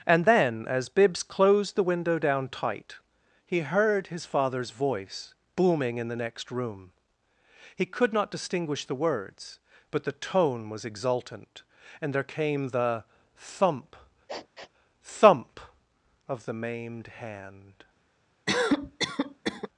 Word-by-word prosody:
And 170 0 +6
then, 130 - +5
as 130 -1 -2
Bibbs 195 +4 +5
closed 200 0 +4
the 205 - +3
window 175 -2 0
down 140 -5 0
tight, - - -6 0.5
he 175 - 0
heard 195 +5 +2
his 175 -1 -9
father's 130 -5 -1
voice 130 -9 -4 0.2
booming 155 -10 +2
in 120 -1 -4
the 120 - -5
next 115 +1 -7
room; 110 -7 -7 0.9
he 185 - 0
could 245 +5 +1
not 210 -3 0
distinguish 170 -3 -4
the 140 - -5
words 160 +4 -4 0.3
but 150 -1 -2
the 140 - -3
tone 140 - 0
was 110 -1 -9
exultant 125 +2 -5 0.4
and 145 -3 -4
there 135 - +1
came 145 -2 -3
the 120 -3 -1 0.3
THUMP! - - -1 1.1
THUMP! - - +6 0.7
of 130 -6 -7
the 125 - -6
maimed 115 0 -8
hand. 100 -3 -15
135 Hz, 120 wpm, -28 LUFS, 115-175 Hz, 1.1 s, And